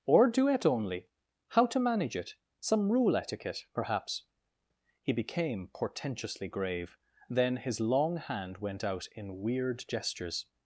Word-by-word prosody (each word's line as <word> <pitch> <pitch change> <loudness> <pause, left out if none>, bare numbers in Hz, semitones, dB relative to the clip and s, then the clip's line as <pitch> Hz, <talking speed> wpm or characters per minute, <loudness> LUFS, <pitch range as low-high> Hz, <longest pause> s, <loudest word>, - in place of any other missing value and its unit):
"Or 240 - +10
duet 265 +2 +4
only?... 95 -6 +1 0.4
"How 235 +2 +7
to 240 +3 0
manage 240 -3 +2
it? 430 - -5 0.3
Some 210 -2 +3
rule 250 +1 +5
etiquette, - - -4
perhaps."... - - -2 0.8
He - - +2
became 135 - -2
portentously - - -4
grave. 90 -3 -4 0.3
Then 125 0 +3
his 125 -3 -3
long 135 +9 +3
hand 95 - -6
went 100 0 -5
out 95 -4 -2
in 100 -4 -10
weird 125 +2 -1
gestures. - - -3
125 Hz, 135 wpm, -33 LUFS, -, 0.8 s, Or